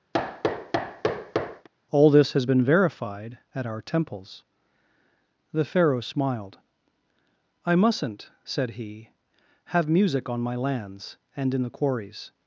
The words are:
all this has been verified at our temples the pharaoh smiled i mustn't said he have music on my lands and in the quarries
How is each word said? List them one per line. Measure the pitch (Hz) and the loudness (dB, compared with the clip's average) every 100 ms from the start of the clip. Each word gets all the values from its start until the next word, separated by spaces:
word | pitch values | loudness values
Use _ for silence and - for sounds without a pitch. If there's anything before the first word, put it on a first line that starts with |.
| _ - - - - - - - - - - - - - - - - _ _ | _ -8 -8 -4 -4 -4 -4 -6 -6 -4 -4 -4 -6 -8 -8 -14 -20 _ _
all | 143 151 | 6 8
this | 143 139 | 8 6
has | 143 | 0
been | 123 131 | 2 2
verified | 123 170 180 - 110 101 110 120 _ | 4 4 2 -2 -10 -10 -12 -16 _
at | 135 120 | -8 -6
our | 110 | -8
temples | - 165 156 101 95 - _ _ _ _ _ _ _ _ _ _ _ | -4 -4 -4 -8 -14 -20 _ _ _ _ _ _ _ _ _ _ _
the | 156 | -4
pharaoh | 147 185 165 127 | 0 2 2 2
smiled | - 147 139 120 98 - _ _ _ _ _ _ _ _ _ _ | -2 -2 -2 -2 -8 -18 _ _ _ _ _ _ _ _ _ _
i | - 175 | 0 4
mustn't | 220 - 131 104 - _ | 4 2 -6 -8 -16 _
said | - - 123 | -8 -4 -4
he | 107 107 107 113 _ _ _ _ _ - | -4 -12 -12 -18 _ _ _ _ _ -2
have | 175 156 | -2 2
music | 165 202 135 123 | 4 4 0 -2
on | 120 | -4
my | 120 123 | -4 -4
lands | 135 131 98 98 - - _ - | -4 -4 -6 -14 -18 -20 _ -4
and | 135 | -2
in | 131 | -2
the | 123 | -4
quarries | - 139 123 101 101 - _ | -2 -2 -2 -6 -16 -20 _